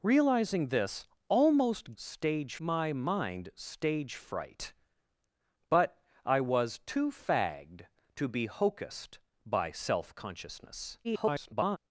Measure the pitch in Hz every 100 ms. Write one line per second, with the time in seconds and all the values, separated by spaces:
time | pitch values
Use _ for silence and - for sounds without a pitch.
0 | 202 277 285 247 214 190 139 123 98 -
1 | - _ _ 220 302 285 247 220 - 110
2 | - - 156 156 139 - 165 165 160 135
3 | 135 196 107 90 87 - - - 156 156
4 | 131 - - 92 73 - - _ _ _
5 | _ _ _ _ _ _ _ 165 175 _
6 | _ _ - 135 127 123 120 - - 285
7 | 294 - - 143 92 73 73 87 - _
8 | _ - 139 120 110 - 202 - - -
9 | - - _ _ 110 104 82 - - 95
10 | - - 104 87 - - - - - -
11 | 233 220 220 143 - 107 190 202 _